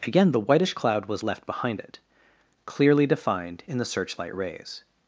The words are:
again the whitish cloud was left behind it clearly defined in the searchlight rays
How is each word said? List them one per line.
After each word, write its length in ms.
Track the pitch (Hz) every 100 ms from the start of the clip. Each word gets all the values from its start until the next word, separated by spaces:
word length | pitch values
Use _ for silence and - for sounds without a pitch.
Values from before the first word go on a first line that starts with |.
again 280 | - 170 190
the 80 | 123
whitish 340 | 101 147 185
cloud 320 | - 123 107
was 200 | 98 101
left 220 | 107 92 -
behind 360 | - 123 104
it 200 | - - _ _ _ _ _ _
clearly 420 | - - 143 147 143
defined 560 | 151 - 95 87 87 -
in 120 | 127
the 80 | 117
searchlight 480 | - 90 - 87
rays 500 | 92 92 80 - - _ _